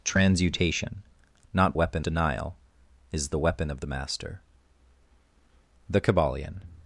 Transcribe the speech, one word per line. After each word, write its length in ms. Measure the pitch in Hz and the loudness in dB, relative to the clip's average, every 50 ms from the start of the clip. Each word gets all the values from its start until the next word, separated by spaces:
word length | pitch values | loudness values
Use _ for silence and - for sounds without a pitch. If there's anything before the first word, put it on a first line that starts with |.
| _ | _
Transmutation, 1000 | - - 95 95 95 95 85 92 85 - - 90 82 - - - - - 98 - _ _ _ _ _ _ _ _ _ - | 0 2 4 6 6 6 4 4 2 2 2 0 0 0 -2 -6 -8 -10 -14 -16 _ _ _ _ _ _ _ _ _ 2
not 220 | 92 95 92 | 2 2 2
weapon 320 | - 78 82 - - 80 | 4 2 0 0 0 -2
denial, 560 | 76 85 80 82 82 78 69 - - 76 - _ _ _ _ _ - _ - _ _ _ | -2 0 0 0 0 0 0 -4 -6 -10 -12 _ _ _ _ _ -20 _ -20 _ _ _
is 160 | - 80 71 | -6 -6 -4
the 100 | 69 - | -2 -2
weapon 320 | 76 73 82 80 - 82 73 | 0 0 0 0 0 -4 -4
of 100 | 71 67 | -4 -6
the 60 | - | -8
Master." 560 | 71 67 67 69 - - - - - 90 - _ _ _ _ _ _ _ _ _ _ _ _ _ _ _ _ _ _ _ _ _ _ _ _ _ _ _ _ _ | -8 -6 -8 -6 -8 -10 -10 -10 -12 -12 -14 _ _ _ _ _ _ _ _ _ _ _ _ _ _ _ _ _ _ _ _ _ _ _ _ _ _ _ _ _
The 120 | - 92 101 | 0 0 2
Kybalion. 600 | - - 101 87 78 69 65 69 69 - - - - - - - - | 4 4 4 4 2 2 0 -4 -8 -10 -12 -14 -16 -18 -20 -20 -20